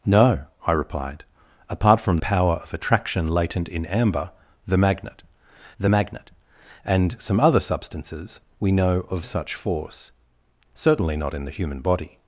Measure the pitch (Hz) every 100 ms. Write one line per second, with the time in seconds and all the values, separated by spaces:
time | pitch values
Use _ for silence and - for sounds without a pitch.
0 | 110 101 123 80 69 _ - 82 71 76
1 | 67 73 - _ _ _ - 95 107 110
2 | - 85 - 98 90 82 - - - 113
3 | - 95 80 85 85 92 82 85 82 101
4 | 117 78 82 _ _ _ - 92 98 95
5 | - - - _ _ - - - 101 104
6 | 104 - - - _ _ - - - 95
7 | 90 - - 101 151 127 - 76 - 82
8 | - 80 90 - _ _ 98 95 92 90
9 | - 92 82 87 76 - 107 80 - -
10 | - _ _ _ _ _ _ - 160 147
11 | 82 76 71 71 71 - 82 69 76 90
12 | 78 _